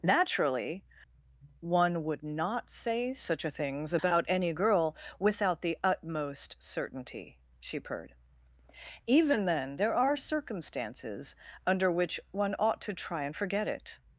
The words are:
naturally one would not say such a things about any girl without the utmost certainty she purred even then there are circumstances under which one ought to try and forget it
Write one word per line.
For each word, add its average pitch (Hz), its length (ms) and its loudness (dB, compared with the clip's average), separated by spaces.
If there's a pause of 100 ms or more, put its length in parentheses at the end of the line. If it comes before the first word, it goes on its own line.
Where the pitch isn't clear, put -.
naturally 170 800 2 (760)
one 175 460 4
would 151 180 -2
not 160 480 -2
say 240 420 -2
such 175 320 -2
a 156 60 0
things 147 420 -4
about 170 380 2
any 185 240 2
girl 170 420 2 (220)
without 196 420 2
the 165 240 -2
utmost 156 720 -2
certainty 123 800 -6 (220)
she - 200 -6
purred 98 340 -10 (920)
even 269 380 6
then 143 320 0
there 202 180 2
are 269 220 4
circumstances 139 1200 -4 (300)
under 185 260 4
which 175 260 0 (140)
one 202 260 -2
ought 220 240 2
to 202 120 -6
try 160 300 -4
and 147 120 -4
forget 196 320 -2
it - 320 -8 (180)